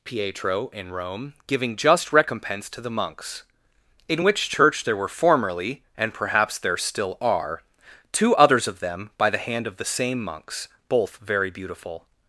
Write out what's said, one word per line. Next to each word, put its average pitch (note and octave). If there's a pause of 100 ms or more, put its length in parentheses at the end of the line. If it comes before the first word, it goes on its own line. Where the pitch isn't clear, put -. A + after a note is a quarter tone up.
Pietro G2+
in F#2
Rome, F#2 (140)
giving B2
just D#3
recompense A2+
to -
the A#2+
monks"; G2+ (640)
in E3
which G3+
church -
there A2+
were G2
formerly, A2+ (120)
and A2
perhaps G#2+
there F#2
still F#2+
are, E2+ (500)
two A3+
others C#3
of G2
them F2+
by G#2+
the G2+
hand A#2
of G2
the -
same B2+
monks, - (200)
both A2+
very G2+
beautiful. F2+ (220)